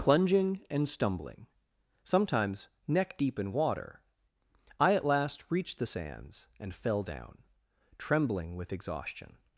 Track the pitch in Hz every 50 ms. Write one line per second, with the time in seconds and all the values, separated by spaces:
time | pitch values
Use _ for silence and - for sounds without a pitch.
0 | - 151 139 165 190 180 190 196 190 190 190 190 - _ 147 143 147 139 - -
1 | - 104 92 85 78 62 - - 113 _ _ _ _ _ _ _ _ _ _ _
2 | _ - - 190 208 - - 113 104 101 95 - - _ _ _ _ - 147 180
3 | 190 - - - 143 135 - - 98 98 98 139 156 139 101 - - - - -
4 | _ _ _ _ _ _ _ _ _ _ _ _ _ - - - 143 175 202 190
5 | - 143 143 143 143 147 - - - _ 165 185 180 - - - 123 - - 95
6 | 80 76 64 55 60 73 - - - _ _ - 107 98 90 - - 120 107 104
7 | 101 95 78 64 58 - - _ _ _ _ _ _ _ _ _ _ _ - -
8 | - - 151 156 151 123 104 90 80 82 87 87 87 - 98 87 - - 80 73
9 | 69 - - - - - - _ _ _ _